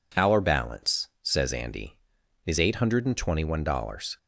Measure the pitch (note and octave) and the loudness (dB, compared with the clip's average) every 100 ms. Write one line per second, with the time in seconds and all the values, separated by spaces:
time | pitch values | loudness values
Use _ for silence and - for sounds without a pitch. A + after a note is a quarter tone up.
0 | _ - G2 G#2+ F2+ C#2+ A#1 G#1+ - - | _ 2 4 6 4 2 0 -6 -4 -4
1 | - _ - D#2+ C2 B1 A#1 G1+ G#1 _ | -6 _ -2 0 0 -4 -6 -8 -12 _
2 | _ _ _ _ - D#2+ F2 G#2+ A#2 A#2+ | _ _ _ _ -2 2 2 2 0 0
3 | B2+ A#2+ - D#2+ D#2 D#2+ D2+ C2+ G#1+ G1+ | -2 -2 -2 -2 -2 -2 -2 -2 -4 -10
4 | - - | -12 -12